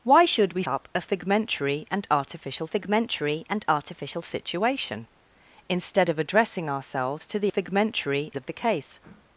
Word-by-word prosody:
Why 285 +8 +9
should 210 - +5
we 185 +1 -1
up - - -3
a 180 - +2
figmentary 175 -7 -1
and 200 +1 -2
artificial 145 +1 -1
figmentary 185 -5 -1
and 210 +1 -2
artificial 155 +1 -1
situation, 170 - -2 0.6
instead 180 0 +3
of 165 - +1
addressing 185 -1 +2
ourselves 135 +1 -3
to 210 - -3
the 205 -2 +1
figmentary 190 -7 0
of 135 -2 -7
the - - -7
case? 205 - -2
175 Hz, 140 wpm, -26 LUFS, 145-205 Hz, 0.6 s, Why